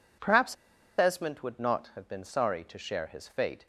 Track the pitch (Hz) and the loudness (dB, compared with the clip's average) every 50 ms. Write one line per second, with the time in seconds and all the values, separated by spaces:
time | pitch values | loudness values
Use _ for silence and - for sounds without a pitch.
0 | _ _ _ _ - 196 208 233 247 - - _ _ _ _ _ _ _ _ - | _ _ _ _ 2 6 6 6 6 4 -6 _ _ _ _ _ _ _ _ 4
1 | 180 185 175 - 165 156 147 - - 123 110 - 120 120 117 - - - - 101 | 4 4 2 0 -6 -6 -6 -6 -8 -8 -6 -2 0 2 2 0 -2 -10 -14 -16
2 | 95 _ 104 98 92 - - 139 123 107 92 85 82 - - 98 - - 104 87 | -10 _ -10 -10 -10 -4 0 0 2 2 0 -2 -6 -12 -14 -14 -8 -4 -4 -4
3 | 80 - - 76 - - _ - 120 85 67 - - | -4 -6 -10 -16 -16 -10 _ -2 -2 -2 -2 -8 -16